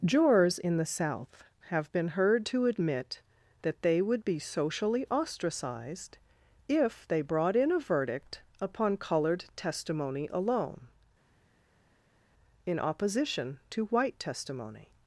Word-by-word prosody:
Jurors 200 - +7
in 175 -1 0
the 160 - +1
South 150 -5 -4 0.2
have 155 -3 -2
been 170 -2 0
heard 200 +6 +3
to 250 +1 +1
admit 155 - -1 0.4
that 160 -1 -2
they 170 +1 +4
would 230 +2 0
be 190 -6 0
socially 195 - -1
ostracized 165 - -4 0.5
if 285 -5 +2
they 160 -2 +1
brought 165 +8 +2
in 270 +6 +5
a 360 - +3
verdict 135 - -2 0.2
upon 200 +1 0
colored 165 -1 0
testimony 150 -4 -3
alone, 195 - -1 1.8
in 175 -3 -1
opposition 200 - -1
to 220 -1 -2
white 240 +4 +1
testimony. 125 - -8
175 Hz, 120 wpm, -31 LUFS, 150-225 Hz, 1.8 s, Jurors